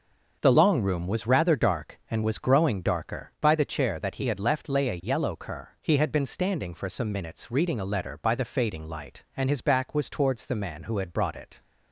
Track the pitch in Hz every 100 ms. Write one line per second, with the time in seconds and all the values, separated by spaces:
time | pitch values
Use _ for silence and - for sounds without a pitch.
0 | _ _ _ _ 139 127 190 156 98 90
1 | 87 107 113 131 165 135 110 80 - -
2 | _ 113 107 107 - 135 165 98 90 85
3 | - 76 - _ 151 156 143 - 123 82
4 | 98 - 127 95 107 151 - 139 135 87
5 | 92 147 131 82 - 76 65 _ - 143
6 | 147 147 139 - 185 175 90 85 95 -
7 | 113 101 85 - - 123 175 123 98 101
8 | 69 71 113 117 120 - 117 80 80 80
9 | 73 - _ - 131 143 - 131 131 147
10 | 143 - 135 123 - 113 98 78 80 107
11 | 92 107 90 73 - - _ _ _